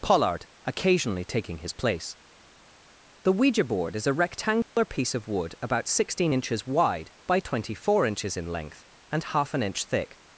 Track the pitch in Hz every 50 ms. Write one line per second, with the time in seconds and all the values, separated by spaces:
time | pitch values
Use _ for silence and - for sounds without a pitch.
0 | - - 202 165 120 95 87 85 - - - - - 131 - - - 190 180 175
1 | - 117 98 90 90 - - 117 - - 85 78 87 85 - - - 117 95 82
2 | - - - - - - - - - - - - - - - - - - - -
3 | - - - - - 190 196 190 262 277 220 226 170 113 113 92 85 82 90 107
4 | 104 139 135 151 175 175 - - - 220 214 226 233 - - 233 226 - - -
5 | 127 - - 123 107 110 104 95 82 85 - - - 113 123 117 - - - -
6 | 214 - - - 180 160 139 131 127 - 120 107 - 127 135 156 165 120 92 80
7 | 80 - - - - - 180 190 - - - 117 104 - 107 - - - 208 208
8 | 147 110 104 - - 98 - 95 85 85 85 82 78 73 - - - - - -
9 | - - - 160 156 - - 151 143 - - 139 113 98 92 - - - - 101
10 | 78 - - - - - -